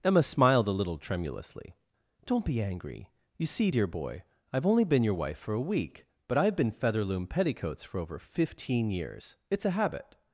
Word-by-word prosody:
Emma 185 Hz, -3 st, +6 dB
smiled 130 Hz, -4 st, +6 dB
a 100 Hz, -1 st, +1 dB
little 90 Hz, -5 st, -2 dB
tremulously. 85 Hz, -1 st, -7 dB, 0.5 s
"Don't 245 Hz, -3 st, 0 dB
be 130 Hz, -7 st, -1 dB
angry. 95 Hz, -5 st, -7 dB, 0.3 s
You 165 Hz, -, -2 dB
see, 205 Hz, +6 st, +3 dB
dear 115 Hz, -, +2 dB
boy, -, -, -7 dB, 0.3 s
I've 130 Hz, +7 st, 0 dB
only 225 Hz, +3 st, +6 dB
been 140 Hz, -7 st, +4 dB
your 105 Hz, -2 st, +2 dB
wife 75 Hz, -4 st, -4 dB
for 110 Hz, -, -6 dB
a 125 Hz, +8 st, -2 dB
week. 210 Hz, -, -3 dB, 0.2 s
But -, -, 0 dB
I've 205 Hz, 0 st, +4 dB
been 115 Hz, -, +2 dB
Featherloom 105 Hz, -6 st, -1 dB
petticoats 165 Hz, -, -2 dB
for -, -, -7 dB
over -, -, -7 dB
fifteen 125 Hz, -9 st, -1 dB
years. 90 Hz, -4 st, -7 dB
It's 200 Hz, +1 st, -1 dB
a 200 Hz, -, +3 dB
habit." 210 Hz, +3 st, -2 dB
120 Hz, 185 wpm, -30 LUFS, -, 0.5 s, Emma